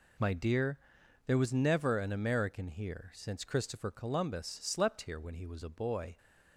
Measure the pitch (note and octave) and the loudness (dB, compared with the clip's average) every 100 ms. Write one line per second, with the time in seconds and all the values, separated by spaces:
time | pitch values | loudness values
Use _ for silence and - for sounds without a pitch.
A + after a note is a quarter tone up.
0 | _ - G#2 F2+ A2+ B2 C3+ C#3+ - - | _ 0 2 2 2 4 2 -2 -14 -20
1 | - _ - C3 B2+ B2+ C#3+ E3 C#3+ A2 | -20 _ 2 4 4 4 4 4 4 2
2 | G2 G2+ A2 A#2+ G2+ - F#2 E2 G2+ D#2 | 2 0 2 2 0 -2 -8 -4 -6 -6
3 | - - - G2 - C#3 - - G#2 - | -10 -10 -8 -6 0 0 0 -6 -6 -6
4 | A#2 D3 F3 F2+ - - - - G#3+ - | -2 -2 -2 -4 -8 -8 -6 0 0 0
5 | - D#2 D#2+ E2 F2+ E2+ E2+ D#2+ A#2 G#2+ | -8 -8 -8 -8 -8 -8 -10 -4 -2 -2
6 | E2+ E2 _ _ _ | -4 -12 _ _ _